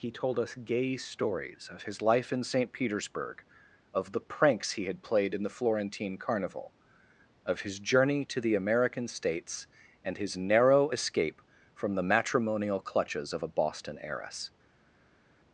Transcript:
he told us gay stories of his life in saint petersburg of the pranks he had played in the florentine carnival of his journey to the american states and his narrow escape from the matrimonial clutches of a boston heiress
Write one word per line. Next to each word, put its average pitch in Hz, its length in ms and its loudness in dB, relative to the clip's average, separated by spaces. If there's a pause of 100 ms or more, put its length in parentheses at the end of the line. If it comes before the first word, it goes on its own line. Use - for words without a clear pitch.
he 123 80 -6
told 123 300 -4
us 110 160 -4
gay 127 420 -2
stories 87 720 -6
of 90 120 -14
his 104 180 -8
life 120 320 4
in 127 100 -2
saint 127 300 0
petersburg 98 720 -4 (500)
of 95 200 -2
the - 80 -2
pranks - 500 4
he 104 140 -4
had 90 180 -4
played 101 320 2
in 101 80 -2
the 98 120 -4
florentine 104 640 0
carnival 95 560 -4 (720)
of 92 160 -2
his 98 180 -6
journey 131 460 2
to - 160 -4
the 113 140 2
american 120 520 0
states - 600 -4 (360)
and 92 140 -4
his 98 180 -4
narrow 123 540 6
escape 95 540 -2 (340)
from 101 220 -2
the 92 100 0
matrimonial 107 720 2
clutches - 540 -2
of 82 100 -4
a 82 60 -4
boston 76 520 -2
heiress 62 520 -8 (1000)